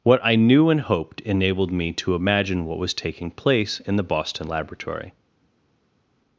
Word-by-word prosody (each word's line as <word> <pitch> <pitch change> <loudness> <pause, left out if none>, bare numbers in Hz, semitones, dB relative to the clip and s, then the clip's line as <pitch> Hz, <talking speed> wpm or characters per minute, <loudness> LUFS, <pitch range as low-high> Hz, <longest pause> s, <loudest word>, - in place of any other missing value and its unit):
"What 125 +2 +6
I 115 0 +5
knew 130 +8 +6
and 155 -2 +2
hoped 80 - -3
enabled 95 -3 0
me 85 -2 -2
to 90 +2 -2
imagine 95 -1 0
what 80 0 -7
was 90 - -2
taking 85 +1 -6
place 110 +2 0
in 100 +1 -2
the 100 -4 -3
Boston 80 0 -3
laboratory. 80 -1 -7
95 Hz, 160 wpm, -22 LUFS, 85-110 Hz, -, What